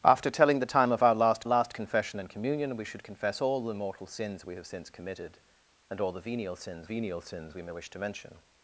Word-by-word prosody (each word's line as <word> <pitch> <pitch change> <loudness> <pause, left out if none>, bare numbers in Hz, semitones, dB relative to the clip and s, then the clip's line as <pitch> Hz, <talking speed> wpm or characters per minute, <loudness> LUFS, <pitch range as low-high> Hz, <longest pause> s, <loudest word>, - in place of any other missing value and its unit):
After - - +7
telling 145 -2 +6
the 125 - 0
time 130 -2 +5
of 115 0 +2
our 120 -1 +9
last 110 0 +3
last 120 0 +2
Confession 110 -1 -2
and 95 -2 -9
Communion 135 +3 -3
we 110 - -7
should - - -11
confess 100 +2 -4
all 135 -2 0
the 115 - -4
mortal 100 -2 -7
sins 100 -3 -8
we 90 -1 -10
have 90 - -13
since - - -12
committed, 95 +2 -12 0.5
and - - -9
all 95 - -1
the 95 - -11
venial 115 -6 -6
sins 85 -2 -12
venial 110 -6 -5
sins 80 -2 -13
we 90 - -12
may 85 - -11
wish 85 0 -12
to 95 - -14
mention. 100 0 -8
105 Hz, 235 wpm, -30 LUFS, 95-120 Hz, 0.5 s, our